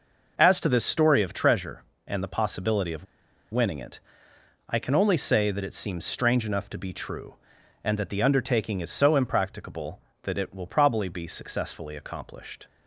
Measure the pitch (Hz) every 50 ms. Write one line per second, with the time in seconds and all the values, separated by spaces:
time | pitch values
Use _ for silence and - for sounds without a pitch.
0 | _ _ _ _ _ _ _ - 156 180 190 - - 151 123 120 - - - -
1 | 156 156 147 117 98 90 - - - 143 123 98 90 80 58 - - _ _ _
2 | _ - - 95 95 95 - - 110 101 - - 92 110 110 104 92 85 80 78
3 | 90 _ _ _ _ _ _ _ _ _ 107 123 120 101 80 69 58 50 - -
4 | _ _ _ _ _ _ - _ _ _ _ _ _ - - 117 - - 135 160
5 | 208 214 185 139 - - 135 107 104 104 95 98 95 - - - - 107 92 85
6 | - - - - 127 120 123 127 107 107 101 98 - - - 90 101 92 87 -
7 | - - 90 71 - - - _ _ _ _ _ _ _ _ _ - 104 107 101
8 | 98 - 104 98 107 139 135 135 117 - 127 117 104 - 104 95 85 - - -
9 | 143 147 160 139 127 - - 107 95 - - - - - 85 80 76 76 87 -
10 | _ _ _ _ - 98 90 98 95 - - 95 90 - - 151 147 143 117 110
11 | 101 92 87 87 85 85 - - - - - 101 85 - - - 82 76 76 73
12 | - - 85 78 69 - - - - - - - - _ _ _ _